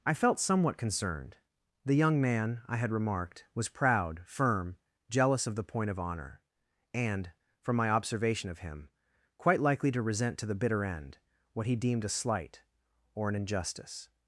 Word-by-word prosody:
I 155 - +3
felt 240 +7 +4
somewhat 185 -7 +3
concerned. 95 - -3 0.5
The 140 +1 +4
young 155 0 +5
man, 120 -2 +1
I 120 - -2
had 120 -1 -1
remarked, 105 -5 -3
was 115 -2 -2
proud, 100 - +2
firm, 95 -8 0 0.3
jealous 130 0 +4
of 115 -4 -4
the 110 - -3
point 110 -1 -3
of 95 - -6
honor, 85 -5 -7 0.5
and, 100 -7 -2 0.3
from 125 - 0
my 115 -2 +3
observation 115 -1 +1
of 85 -2 -10
him, 75 -5 -12 0.5
quite - - +5
likely 145 -1 +3
to 125 -1 -1
resent 115 +2 -1
to - - -4
the 105 -1 -2
bitter 110 0 +1
end 80 -9 -7 0.3
what 115 0 -4
he 125 - +2
deemed 120 -1 0
a - - -3
slight - - -2 0.5
or 105 -1 -2
an 105 - -1
injustice. 100 -3 -5
110 Hz, 170 wpm, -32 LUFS, 95-125 Hz, 0.5 s, young